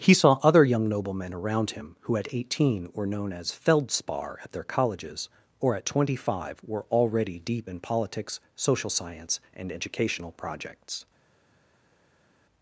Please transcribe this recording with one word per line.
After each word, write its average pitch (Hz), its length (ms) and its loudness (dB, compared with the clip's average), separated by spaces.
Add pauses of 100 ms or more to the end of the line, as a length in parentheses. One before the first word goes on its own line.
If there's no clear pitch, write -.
He 185 140 10
saw 135 260 6
other 156 240 8
young 113 240 2
noblemen 98 420 -4
around 107 400 -2
him 87 300 -14
who 117 160 0
at - 160 -6
eighteen 120 640 0
were 104 100 -4
known 101 260 -4
as 87 200 -8
feldspar 120 920 0
at - 80 -16
their 87 120 -6
colleges, 101 680 -2 (300)
or 127 160 2
at 98 100 -8
twenty 143 300 0
five 90 500 -4
were 107 240 -6
already 113 480 0
deep 110 320 -6
in 90 140 -10
politics, 113 580 -4 (160)
social 117 360 0
science, 82 500 -6 (140)
and 92 180 -8
educational 87 580 -4
projects. - 720 -12 (1600)